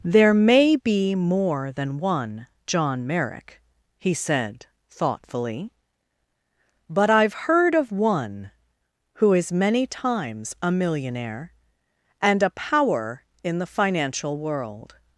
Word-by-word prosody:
"There 210 +4 +7
may 250 +9 +7
be 205 -8 0
more 175 -7 -1
than 140 +1 -6
one 125 - -4 0.2
John 140 -8 -1
Merrick," 165 - -5 0.4
he 185 - -1
said, 125 -8 -3 0.2
thoughtfully. 120 - -5 1.2
"But 200 +6 +2
I've 220 +6 +3
heard 340 +1 +5
of 300 -8 +1
one 130 - -2 0.6
who 210 -3 +4
is 175 -1 +1
many 205 +8 +1
times 125 - -5
a 175 - 0
millionaire 140 - -4 0.7
and 200 0 +3
a 195 - +4
power 175 - -1 0.2
in 175 -1 -3
the 180 - -4
financial 155 -7 -2
world. 135 -9 -8
175 Hz, 115 wpm, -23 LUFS, 135-210 Hz, 1.2 s, There